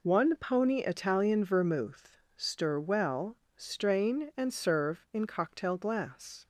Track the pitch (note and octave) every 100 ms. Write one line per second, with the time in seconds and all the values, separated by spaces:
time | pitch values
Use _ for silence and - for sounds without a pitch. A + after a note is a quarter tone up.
0 | F3 F#3+ D4 D#4+ - B3+ B3+ C4+ - F3
1 | F#3+ F#3+ G#3 G#3+ F#3+ F#3 F3 D3+ G#2+ -
2 | - _ _ - - - D#3+ D3 D#3 G#3
3 | E3+ C3 G3 A#3 _ _ - - G3+ G3
4 | G#3+ C4+ D4+ - C4 - - D#3 D3 E3
5 | _ A3 G#3+ - E3 - F#3 F3+ G#3 A3
6 | C3+ - - -